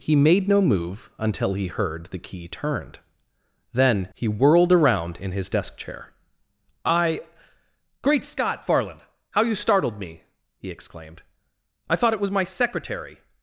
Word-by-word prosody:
He 155 - +1
made 165 +7 +5
no 200 0 +4
move 95 - -1
until 110 -3 -1
he 95 -1 -3
heard 85 -1 -4
the 95 - -9
key 85 -1 -12
turned. - - -6 0.7
Then 120 -7 +2
he 115 - -4
whirled 150 - +5
around 115 - +3
in 95 -1 -6
his 95 0 -4
desk 95 - -3
chair. - - -12 0.7
"I 165 -1 +1 0.8
Great 290 0 +3
Scott, - - -1
Farland, - - 0 0.3
how - - +3
you 225 0 +1
startled 195 - +1
me!" 80 -5 -11 0.3
he - - -10
exclaimed. 80 0 -12 0.7
"I 165 - +2
thought 230 +1 +3
it 215 - -4
was 200 -1 -1
my 195 -2 +1
secretary." 240 +7 -2
130 Hz, 150 wpm, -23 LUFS, -, 0.8 s, made